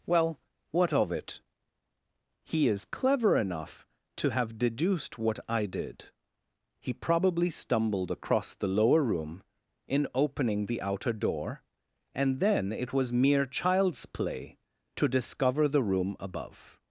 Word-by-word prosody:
"Well, 165 -3 +2 0.3
what 175 +1 +2
of - - +3
it. - - -6 1.0
He 160 -1 +1
is 100 -1 0
clever 260 -4 +2
enough 85 -7 -4 0.3
to - - +3
have 115 -3 -2
deduced 125 - -1
what 110 -1 -1
I 115 -2 0
did. 95 - -7 0.7
He 125 - -4
probably 170 +4 +2
stumbled 110 - 0
across - - -1
the - - -2
lower 110 +11 +4
room 85 - -3 0.4
in 140 +2 +1
opening 130 -7 +1
the 120 +2 -3
outer 100 +5 -1
door 105 -9 -3 0.5
and 135 0 0
then 195 - +2
it 125 +3 -5
was 130 -3 +1
mere 140 +3 +4
child's 180 +6 +1
play 65 - -6 0.4
to 145 - +3
discover 130 +3 +2
the 145 -1 +2
room 95 -1 0
above." 95 -2 -10
125 Hz, 135 wpm, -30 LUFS, 105-150 Hz, 1.0 s, lower